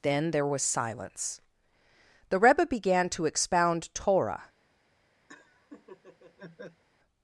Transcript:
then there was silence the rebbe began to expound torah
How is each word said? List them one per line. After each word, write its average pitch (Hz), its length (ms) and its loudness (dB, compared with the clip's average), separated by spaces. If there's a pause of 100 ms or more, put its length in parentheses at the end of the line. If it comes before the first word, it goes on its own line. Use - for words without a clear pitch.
then 147 300 0
there 147 140 0
was 143 180 -2
silence - 760 -6 (880)
the 190 100 0
rebbe 285 260 6
began 185 440 0
to 170 160 -4
expound 170 680 0
torah 156 480 0 (2750)